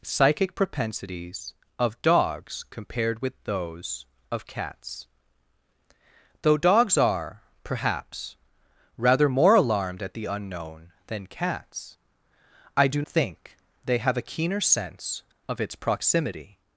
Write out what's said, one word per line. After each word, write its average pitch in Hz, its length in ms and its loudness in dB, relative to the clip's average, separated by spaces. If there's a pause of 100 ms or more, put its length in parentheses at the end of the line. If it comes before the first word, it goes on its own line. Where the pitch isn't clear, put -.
Psychic - 520 2
Propensities 98 960 -6 (240)
of 117 240 -2
Dogs 95 720 0
compared 113 500 -4
with 131 220 -4
those 87 640 -6 (240)
of 113 140 -6
Cats - 640 -10 (1300)
Though 151 160 4
dogs 190 400 4
are, 98 460 0 (220)
perhaps, - 760 -4 (580)
rather 131 320 6
more 143 260 6
alarmed 104 480 2
at 95 120 -8
the 113 100 -6
Unknown 87 720 -8 (140)
than 101 180 -6
cats, - 720 -8 (800)
I 143 100 6
do 143 140 0
think - 540 -2 (260)
they 127 140 2
have 120 220 0
a - 100 -8
keener 180 320 -4
sense - 600 -2 (260)
of 120 100 -4
its 110 160 -4
proximity. 104 840 -2 (180)